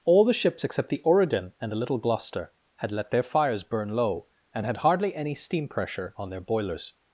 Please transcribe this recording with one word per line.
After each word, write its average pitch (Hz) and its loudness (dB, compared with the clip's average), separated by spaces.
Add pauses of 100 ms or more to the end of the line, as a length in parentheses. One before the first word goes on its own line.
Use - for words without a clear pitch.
All 190 8
the 240 4
ships - 0
except - -2
the 139 -2
"Oregon" 143 4
and 113 -6
the 107 -4
little 123 -2
"Gloucester" 110 -2 (240)
had 101 -6
let 104 -6
their 123 2
fires 127 0
burn 107 -4
low, 107 -2 (260)
and 113 -4
had 117 -4
hardly 180 0
any 147 -4
steam 151 -4
pressure - -6
on 98 -8
their 92 -8
boilers. 98 -4 (200)